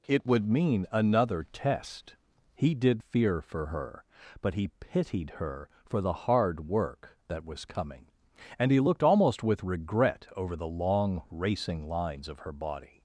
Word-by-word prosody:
It 140 Hz, 0 st, +2 dB
would 120 Hz, -4 st, +3 dB
mean 120 Hz, -, +3 dB
another 110 Hz, -4 st, +3 dB
test; -, -, -4 dB, 0.4 s
he 145 Hz, +4 st, +3 dB
did 125 Hz, -4 st, +2 dB
fear 110 Hz, -6 st, +1 dB
for 80 Hz, 0 st, -7 dB
her, 75 Hz, -1 st, -8 dB, 0.4 s
but -, -, -1 dB
he 100 Hz, -1 st, -1 dB
pitied 100 Hz, -, -4 dB
her 70 Hz, +2 st, -8 dB, 0.2 s
for 100 Hz, -, -2 dB
the 95 Hz, +3 st, -3 dB
hard 90 Hz, -11 st, +3 dB
work 105 Hz, +3 st, -3 dB
that 80 Hz, -2 st, -7 dB
was 80 Hz, -1 st, -10 dB
coming, 70 Hz, -4 st, -8 dB, 0.5 s
and 125 Hz, +2 st, +4 dB
he 135 Hz, 0 st, +7 dB
looked 165 Hz, +3 st, +2 dB
almost 195 Hz, -, +6 dB
with 110 Hz, -3 st, +1 dB
regret 90 Hz, -3 st, 0 dB
over 90 Hz, -2 st, -5 dB
the 80 Hz, -, -6 dB
long 90 Hz, +2 st, 0 dB
racing 90 Hz, -3 st, -3 dB
lines 85 Hz, -4 st, -4 dB
of 75 Hz, -3 st, -12 dB
her -, -, -10 dB
body. 75 Hz, +1 st, -9 dB
95 Hz, 160 wpm, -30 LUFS, 80-115 Hz, 0.5 s, he